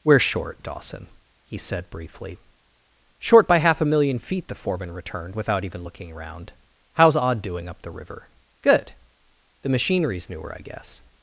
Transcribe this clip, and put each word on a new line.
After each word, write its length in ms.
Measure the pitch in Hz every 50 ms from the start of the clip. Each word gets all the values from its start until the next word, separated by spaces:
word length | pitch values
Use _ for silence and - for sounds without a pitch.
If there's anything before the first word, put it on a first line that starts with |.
| _
"We're 160 | 151 147 127
short, 440 | - - - 87 78 80 - - -
Dawson," 440 | - 71 - - - - - - - - - _ _ _ _ _
he 120 | _ 113
said 320 | 101 - - 101 90 90 _
briefly. 500 | - 85 82 85 - - 98 87 90 - _ _ _ _ _ _ _ _ _ _ _ _ _ _ _ _
"Short 280 | - - 233 226 196
by 120 | - 175 165
half 220 | 147 170 156 -
a 40 | 160
million 320 | 147 151 151 147 139 131 117
feet," 280 | - - 190 190 -
the 80 | - 101
foreman 360 | - - 101 92 90 92 87
returned, 440 | 85 90 - - - 90 82 90 98
without 280 | 107 104 - 104 95 95
even 220 | 92 - 92 87
looking 280 | 87 - - 92 82
around. 420 | 80 80 80 80 80 87 87 - - _ _ _ _ _ _ _ _
"How's 220 | - 165 160 143
Odd 260 | 151 127 127 127 110
doing 260 | 98 101 87 87 85
up 140 | 85 85 -
the 100 | - 85
river?" 380 | 82 82 85 - - - - - _ _ _ _ _ _
"Good. 320 | - 277 262 - - - - - - _ _ _ _ _ _ _ _ _ _ _
The 80 | - 135
machinery's 600 | 131 123 - - 185 185 165 127 95 90 - -
newer, 260 | 90 80 80 - -
I 40 | -
guess." 400 | - - - - - - - - - - _ _